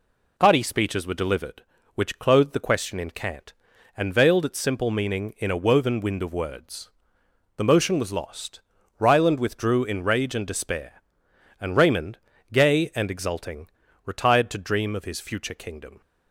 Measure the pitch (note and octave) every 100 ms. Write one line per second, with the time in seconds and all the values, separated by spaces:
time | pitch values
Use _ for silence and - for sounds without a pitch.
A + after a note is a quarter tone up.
0 | _ _ _ _ F#3+ D#3 A#2 - G#2+ G2+
1 | F2 F2+ F#2+ F#2+ D2 - _ _ _ -
2 | G2+ - - C3+ C#3+ - - G#2+ - F#2+
3 | E2+ - G2 D2 - _ _ _ _ -
4 | G2+ G2 C#3+ F3+ D3+ - - B2+ A#2+ G#2+
5 | G2+ G2 G#2+ - G2 F2+ G2+ C3+ B2 A#2+
6 | G2+ F#2+ F2 F2 D#2 B1+ _ - - _
7 | _ _ _ _ _ - A2 E3+ - F3
8 | G2+ G2 D2 - - - _ _ _ _
9 | A2 D3 E3 C#3+ A#2+ - A2+ B2 A2 G2
10 | F#2 A#2 C3+ B2 G2 F#2+ - E2+ C2+ _
11 | _ _ _ _ _ _ F#2+ F#2 E3+ G2+
12 | D#2 - _ _ _ A#2 C#3+ D3 D#3+ A#2+
13 | G2+ F#2 F#2 E2+ - D#2 - _ _ _
14 | - - B2 A#2+ A#2 G#2 F2+ G#2 G#2+ G#2
15 | F2+ E2 - G#2+ - - - D2+ C#2 -
16 | _ _ _